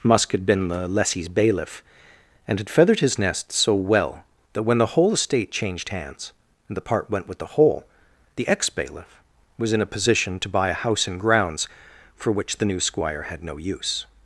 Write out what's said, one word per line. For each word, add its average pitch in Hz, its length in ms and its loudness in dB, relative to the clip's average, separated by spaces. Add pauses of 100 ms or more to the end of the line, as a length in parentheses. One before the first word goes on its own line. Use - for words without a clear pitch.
Musk 117 280 4
had 95 160 -2
been 95 220 2
the 90 180 -4
lessee's 92 420 -2
bailiff, 98 540 0 (640)
and 104 120 -2
had 104 120 -10
feathered 190 300 6
his 131 180 0
nest 92 320 -2
so - 240 2
well 95 480 2 (300)
that 107 100 -4
when 117 160 2
the 113 180 2
whole 185 160 4
estate - 380 -2
changed 90 380 -6
hands, 73 440 -10 (340)
and 101 80 -8
the - 60 -6
part - 300 -2
went 98 160 -4
with 92 100 -12
the - 160 -10
whole, 151 320 4 (500)
the 123 120 -4
ex - 220 0
bailiff 71 520 -10 (380)
was 113 140 0
in 110 80 2
a 101 40 2
position 98 540 0
to - 100 -6
buy 95 200 0
a 87 120 -4
house 113 240 0
and 90 140 -8
grounds 98 480 2 (500)
for - 140 -2
which 101 260 -4
the 110 80 0
new 95 140 0
squire 78 500 -4
had 80 140 -12
no 78 140 -10
use. - 500 -6 (180)